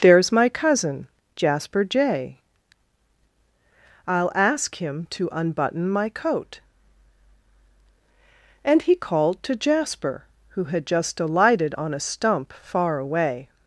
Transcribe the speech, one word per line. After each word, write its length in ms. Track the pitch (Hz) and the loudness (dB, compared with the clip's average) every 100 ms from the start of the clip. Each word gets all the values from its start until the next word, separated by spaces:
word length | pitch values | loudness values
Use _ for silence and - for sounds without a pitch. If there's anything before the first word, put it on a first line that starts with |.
There's 300 | 185 180 180 | 8 8 6
my 180 | 226 247 | 2 0
cousin, 580 | - 311 269 160 135 131 _ _ | 0 0 2 -2 -6 -12 _ _
Jasper 500 | - 160 147 - 202 | -2 0 0 -2 -4
Jay! 540 | 196 254 277 147 127 135 _ _ _ _ _ _ _ _ _ _ _ _ _ _ _ _ - | 0 0 0 -2 -8 -16 _ _ _ _ _ _ _ _ _ _ _ _ _ _ _ _ -4
I'll 240 | 180 175 | 0 0
ask 480 | - 202 294 - - | 2 2 2 -6 -6
him 240 | 165 143 170 | -6 -6 -10
to 180 | - 180 | -6 -4
unbutton 560 | 160 165 160 139 165 180 | -2 -2 0 -2 -2 -4
my 220 | 202 214 | -2 -4
coat." 500 | - 320 208 - - _ _ _ _ _ _ _ _ _ _ _ _ _ _ _ _ _ _ _ _ | -4 -4 -4 -6 -20 _ _ _ _ _ _ _ _ _ _ _ _ _ _ _ _ _ _ _ _
And 180 | - 311 | 2 2
he 140 | - | 4
called 480 | 359 - 160 156 - | 0 2 2 2 0
to 120 | - | -4
Jasper, 680 | 247 285 311 302 - 147 - _ _ _ | -2 2 0 0 -4 -6 -6 _ _ _
who 140 | - | -8
had 220 | 143 170 147 | -4 -4 0
just 320 | 170 165 - | -2 -2 -6
alighted 560 | 160 165 220 226 156 | -2 4 4 4 -2
on 180 | 139 156 | -4 -6
a 60 | 143 | -6
stump 540 | - - 226 175 131 | -8 -2 0 0 -4
far 460 | - - 180 175 147 | -18 -6 -2 0 -2
away. 500 | 139 165 156 123 131 _ | -2 -2 -2 -4 -12 _